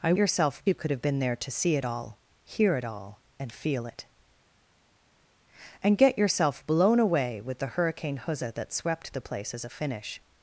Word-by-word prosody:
I 165 - +4
yourself 175 -8 +2
you 190 - +5
could 155 - -5
have 135 -4 -1
been 140 -1 0
there 125 -2 0
to 135 - -6
see 165 +5 +2
it 135 -3 -1
all, 120 -2 -6 0.2
hear 205 -5 +2
it 125 - -3
all, 105 -3 -10 0.2
and 135 -4 -7
feel 135 -6 -3
it: 115 - -13 1.8
and 205 0 +4
get 265 -1 +7
yourself 175 -8 +2
blown 190 +9 +5
away 135 - +1
with 130 0 -7
the 135 -2 -5
hurricane 165 -4 -2
huzza 130 -4 -5
that - - -7
swept 165 -1 -3
the 135 - -5
place 100 -1 -6
as 120 0 -6
a 120 - -10
finish. 125 -6 -6
140 Hz, 190 wpm, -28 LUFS, 120-170 Hz, 1.8 s, get